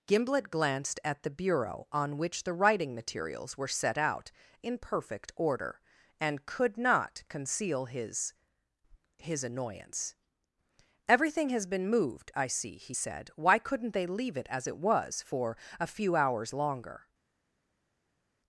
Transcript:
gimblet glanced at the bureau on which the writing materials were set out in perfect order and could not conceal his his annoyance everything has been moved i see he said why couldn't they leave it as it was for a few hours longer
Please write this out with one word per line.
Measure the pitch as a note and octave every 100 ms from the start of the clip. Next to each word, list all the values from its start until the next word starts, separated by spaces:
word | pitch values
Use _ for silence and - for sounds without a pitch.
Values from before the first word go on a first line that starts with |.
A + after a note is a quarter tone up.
| -
gimblet | G3+ A#3+ C#4 -
glanced | D#3+ D3+ C3+ C#3 -
at | D3+ D3
the | D3+
bureau | C#3+ F#3 D#3 G#2 - -
on | D3 C#3+ C#3+
which | E3+ -
the | -
writing | F3 G3+ G#3+ D3
materials | A2+ - - D#2+ A#1+ G2 -
were | C3+
set | - B2+ A2+
out | D3+ G2+ - - - _
in | A#3 A#3+
perfect | - F#3 - G#2 -
order | - D#3+ B2+ C#2+ - _ _ _ _
and | D#3 C#3+
could | - - B3 G#3
not | B3+ F#3 - - -
conceal | D#3 C3+ - G#3 C3+
his | B2+ B2+ A2 - - _ _ _ _ _ _ - _ _
his | D#3 D3+
annoyance | B2+ B2 A#2+ F#2 - - - - _ _ _ _ _ _ _ _ -
everything | A#3+ D#4 D#4+ D4
has | B3 F#3+
been | F#3+ F#3
moved | A#3 C#3+ - -
i | - C3
see | - A2 D#2+
he | -
said | B2 A2+ D2+ -
why | - D#3+ A3
couldn't | - C4+ A#3
they | G3+ F3
leave | G3 B3+ C#3
it | -
as | C3 -
it | G#2+
was | F#3 F#3 E2 -
for | - C#3 A#2 A2+ - -
a | E3+
few | - G3+
hours | E3+ C3+ A#2 A2+
longer | C3+ D3 C3 G2 - _ _ _ _ _ _ _ _ _ _ _ _ _ _